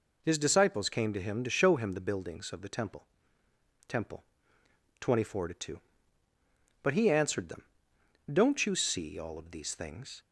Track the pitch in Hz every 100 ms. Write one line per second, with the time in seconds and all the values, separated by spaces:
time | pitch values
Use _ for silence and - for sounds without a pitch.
0 | _ _ - 156 143 196 196 107 95 -
1 | 110 101 98 104 123 - 190 151 110 90
2 | 92 101 90 80 - 90 98 - 110 76
3 | _ _ _ _ _ _ _ _ - 120
4 | 104 - _ _ _ _ _ _ _ _
5 | - 117 104 104 85 87 - - _ _
6 | _ _ _ _ _ _ _ _ 143 151
7 | 226 151 147 - 82 - _ _ _ _
8 | _ _ - 147 254 277 - 185 - -
9 | 76 85 82 80 82 80 73 - 82 87
10 | 139 - _